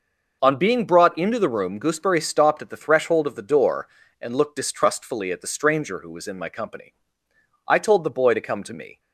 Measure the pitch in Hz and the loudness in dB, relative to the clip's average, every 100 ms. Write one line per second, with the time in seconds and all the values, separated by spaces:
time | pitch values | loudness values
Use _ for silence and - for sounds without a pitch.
0 | _ _ _ _ 131 135 196 247 160 175 | _ _ _ _ 2 2 0 0 4 6
1 | 170 165 190 240 170 113 92 104 147 160 | 6 2 -2 0 0 0 -4 -2 -4 -2
2 | 196 170 - - 151 151 120 110 - 156 | 0 0 0 4 4 2 -10 -14 2 2
3 | - 165 143 117 101 143 101 69 - _ | 4 0 0 -8 0 4 4 0 -8 _
4 | _ _ 120 127 147 - - - - - | _ _ -6 -2 -2 -2 -8 0 0 0
5 | - 120 95 87 - - 147 156 143 87 | -10 -8 -6 -6 -8 -2 0 0 -6 -12
6 | 85 85 - 92 82 - 104 - - _ | -12 -14 -12 -10 -10 -8 -12 -12 -20 _
7 | _ _ _ _ _ _ - 170 180 208 | _ _ _ _ _ _ -2 0 2 2
8 | 156 127 127 107 - 107 95 85 53 _ | 2 2 2 2 -2 -8 -8 -14 -16 _
9 | _ | _